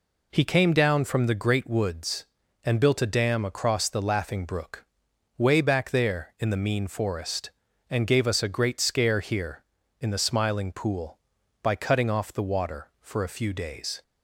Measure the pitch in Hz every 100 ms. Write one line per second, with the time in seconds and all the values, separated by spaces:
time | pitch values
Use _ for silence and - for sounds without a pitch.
0 | _ _ _ - 139 170 180 156 147 147
1 | 135 135 117 107 117 127 - 113 101 82
2 | - - - _ _ _ - 117 143 139
3 | 117 120 117 117 98 - 120 107 - 110
4 | 101 104 - 101 87 90 - - _ _
5 | _ _ _ - 120 156 143 135 - 127
6 | 117 90 - _ 113 98 101 104 95 -
7 | 107 82 82 - - _ _ _ _ 123
8 | 110 127 117 107 107 98 123 - - -
9 | 117 107 - 107 85 - _ _ _ _
10 | 113 98 - 117 110 104 95 - 110 92
11 | 80 _ _ _ _ _ 110 101 - 131
12 | 117 107 - - 98 95 87 76 - _
13 | - 110 92 - 110 95 82 69 - -
14 | _ _